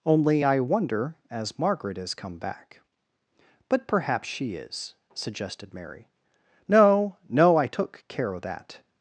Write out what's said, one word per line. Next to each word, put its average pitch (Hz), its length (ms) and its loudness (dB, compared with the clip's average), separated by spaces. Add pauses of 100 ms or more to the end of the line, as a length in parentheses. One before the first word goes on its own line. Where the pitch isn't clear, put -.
Only 151 380 4
I 135 180 4
wonder 135 560 -2 (140)
as 110 280 -8
Margaret 143 400 -2
is 92 160 -8
come 90 240 -12
back." - 420 -12 (880)
"But 262 180 0
perhaps 143 420 0
she 117 260 -6
is," - 400 -12 (200)
suggested 101 600 -10
Mary. 87 340 -14 (580)
"No, 202 500 4 (120)
no, 165 280 6
I 147 100 2
took - 440 -6
care 107 260 -4
o' 90 40 -8
that. - 420 -12 (200)